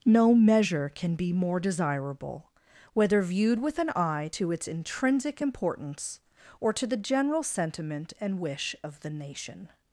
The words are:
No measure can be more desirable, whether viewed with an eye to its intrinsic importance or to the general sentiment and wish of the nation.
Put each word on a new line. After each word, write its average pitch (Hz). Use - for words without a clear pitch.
No 226
measure 214
can 175
be 175
more 180
desirable, 143
whether 208
viewed 208
with 294
an 330
eye 156
to 170
its -
intrinsic 262
importance -
or 220
to 247
the 247
general 277
sentiment 160
and 196
wish 147
of 147
the 156
nation. 147